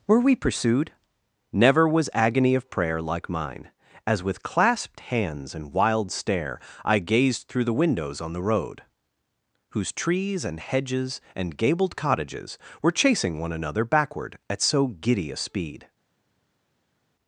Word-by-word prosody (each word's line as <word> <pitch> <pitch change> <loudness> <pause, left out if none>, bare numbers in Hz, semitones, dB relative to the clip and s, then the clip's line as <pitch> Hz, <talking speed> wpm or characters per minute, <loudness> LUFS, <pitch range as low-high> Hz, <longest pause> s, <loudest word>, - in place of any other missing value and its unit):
Were 215 +3 +7
we 265 +2 +6
pursued? 130 - +1 0.6
Never 135 +10 +7
was 160 -1 +2
agony 130 +3 +4
of 130 0 -3
prayer 80 -4 -1
like 80 +1 -5
mine, 80 -6 -6 0.4
as 110 -4 +1
with 95 0 -4
clasped 225 +7 +2
hands 80 - -4
and 75 -3 -10
wild 110 -3 +2
stare 85 - -3 0.2
I 110 -1 +4
gazed 115 +6 +2
through 125 -1 -1
the 120 +4 +1
windows 75 - 0
on 80 0 -7
the 90 - -5
road, 105 0 -1 0.9
whose - - -3
trees 185 +2 -1
and 80 - -6
hedges 130 +4 -3 0.2
and 90 -5 -5
gabled 175 - +1
cottages - - -3 0.2
were - - +4
chasing 140 - +3
one 85 0 -4
another 80 +6 -2
backward 150 +4 0
at - - -4
so 140 -2 +4
giddy 100 - -1
a 65 - -9
speed. 80 -4 -6
110 Hz, 145 wpm, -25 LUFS, 85-135 Hz, 0.9 s, Were